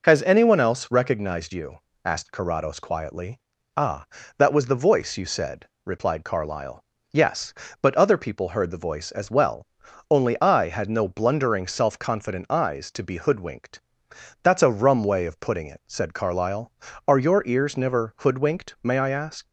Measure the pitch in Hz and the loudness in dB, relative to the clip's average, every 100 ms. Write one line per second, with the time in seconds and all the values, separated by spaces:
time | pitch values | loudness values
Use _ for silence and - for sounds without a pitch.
0 | - 151 185 208 233 190 117 123 - 123 | 6 4 6 6 6 6 4 0 0 0
1 | 131 113 101 87 82 90 73 67 _ _ | 2 -2 -2 -6 -6 -10 -10 -14 _ _
2 | 85 80 - - 87 80 78 - - 80 | -4 -4 -6 -6 -4 -4 -4 -10 -8 -8
3 | 78 85 90 123 _ _ _ - 143 73 | -6 -10 -12 -14 _ _ _ -4 -4 -4
4 | - - - _ 139 147 123 127 160 139 | -12 -20 -20 _ 4 4 2 2 4 2
5 | - - 90 - 71 67 - _ - 90 | 0 -10 -8 -6 -6 -8 -18 _ -10 -4
6 | 92 80 - 87 76 76 67 62 _ _ | -2 -4 -4 -6 -4 -8 -10 -14 _ _
7 | _ 143 151 - - - - - 139 139 | _ 0 0 -2 -14 -16 -20 0 2 4
8 | 196 190 - 98 92 101 90 85 85 76 | 4 4 0 -6 -4 -2 -2 -4 -6 -6
9 | - - 104 120 98 55 - _ - - | -8 -10 -2 0 0 -2 -16 _ -20 -20
10 | _ 147 123 - 185 156 85 95 101 113 | _ 2 2 2 2 4 2 -4 -2 -2
11 | 98 92 113 151 131 101 92 - 113 - | -2 0 0 2 0 -2 -4 -2 -2 -2
12 | - 113 107 92 - 156 117 69 - - | -6 -6 -6 -8 -4 -2 -2 -6 -12 -12
13 | 95 87 - 113 85 65 - - _ _ | -10 -4 -2 -2 -4 -12 -20 -20 _ _
14 | _ - - _ 175 185 143 104 131 127 | _ -20 -20 _ 0 4 2 4 2 4
15 | 101 95 85 - - 92 76 - _ - | 2 0 -2 -6 -6 -6 -8 -16 _ -6
16 | 85 - 95 90 90 101 120 _ - - | -6 -4 -4 -2 -2 -4 -10 _ -20 -6
17 | - 139 139 196 - 123 143 131 131 123 | 2 4 4 2 2 0 0 -2 0 0
18 | 113 _ 139 131 147 170 - - 120 131 | -2 _ 0 0 -2 -4 -10 -8 -2 0
19 | 135 139 156 - - | -2 -4 -8 -14 -20